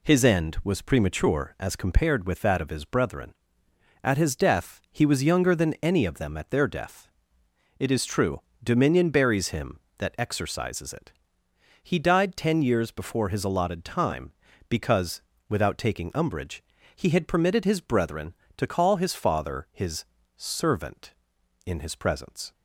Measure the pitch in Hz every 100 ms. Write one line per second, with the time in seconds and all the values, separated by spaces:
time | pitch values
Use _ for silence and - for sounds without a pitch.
0 | - 143 127 92 80 - 101 98 - 135
1 | 95 - - 78 65 - 95 - 95 -
2 | 165 135 90 90 110 90 76 80 73 123
3 | 123 71 60 _ _ _ _ _ _ _
4 | - 135 160 - 190 95 - - _ -
5 | 151 139 143 180 180 165 160 - 156 185
6 | 95 71 73 78 - 131 143 73 - -
7 | _ _ _ _ _ _ _ _ 135 131
8 | - - 101 69 _ _ - 120 139 180
9 | 170 147 131 104 87 82 67 76 _ _
10 | 98 - 120 - 85 - 62 60 67 -
11 | - _ _ _ _ _ _ _ - 175
12 | 170 185 202 - 160 160 131 117 113 -
13 | - 117 101 104 98 95 87 85 - -
14 | 151 64 69 _ _ _ _ 120 - 104
15 | 87 - _ _ _ 104 101 - 117 -
16 | 87 139 165 80 67 - _ _ _ _
17 | 185 175 160 180 170 220 185 196 - 110
18 | 82 76 76 - _ - 131 - 175 202
19 | 180 - 95 78 73 67 - - 92 78
20 | - _ _ _ - - 165 101 69 -
21 | - _ _ _ _ _ - 82 82 -
22 | 95 73 64 - - _